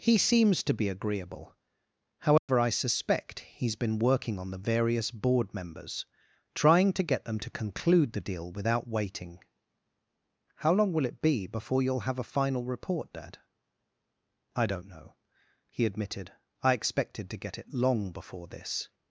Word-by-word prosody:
"He 230 -1 +6
seems 220 -2 +5
to - - +2
be 105 -3 -1
agreeable. 95 -1 -6 0.7
However, 150 -4 +4
I 120 0 +3
suspect - - 0
he's 115 -3 -4
been 110 -1 -1
working 120 -4 +2
on 95 +1 -7
the 95 - -7
various 115 +3 +1
board 120 -2 +1
members, 85 -3 -7 0.5
trying 175 +6 +7
to 190 - 0
get 145 -7 -1
them 110 -2 -3
to 105 - -7
conclude 140 - +2
the 105 - -5
deal 90 -3 -6
without 115 +5 -1
waiting." 95 -6 -5 1.1
"How 155 +3 +3
long 205 0 +4
will 160 -5 +1
it 125 - -7
be 145 -11 +2
before 120 +6 -1
you'll 130 0 -1
have 130 - -2
a 125 - -6
final 135 -2 +1
report, 125 +7 -4
Dad?" - - -13 1.1
"I 120 - +3
don't 95 -3 -5
know," 80 -5 -19 0.6
he 120 - 0
admitted. 100 -3 -5 0.3
"I 130 0 +6
expected 125 - -2
to - - -9
get - - -7
it - - -15
long 120 -6 +1
before 85 0 -12
this." - - -5
115 Hz, 160 wpm, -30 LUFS, 100-130 Hz, 1.1 s, trying